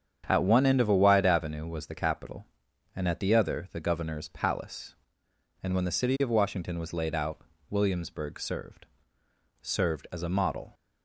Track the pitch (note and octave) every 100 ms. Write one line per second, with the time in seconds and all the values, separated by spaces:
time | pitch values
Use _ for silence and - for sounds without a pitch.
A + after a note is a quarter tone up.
0 | _ _ - F2+ F#2 A#2 C3+ C3+ G#2+ G2
1 | G2+ G2+ F#2 E2+ D#2 D#2 E2 D#2+ - D#2+
2 | E2 D#2 B1+ - - _ _ _ _ -
3 | F2+ E2 G2 A2+ E2+ C#2+ F2+ F2+ F2 E2
4 | D#2+ D#2 - - F#2+ - - - - _
5 | _ _ _ _ _ _ F#2+ F#2 F2+ -
6 | B2 C3+ B2+ A2 G2+ G2+ F2 E2+ E2 E2+
7 | D#2+ D#2+ D2+ D#2+ - _ _ G2+ G2+ F2+
8 | E2 - D2+ D2+ - E2 G1+ - - _
9 | _ _ _ _ _ _ - - F2 D#2
10 | - E2+ E2+ F#2+ F2+ A1 G1+ _ _ _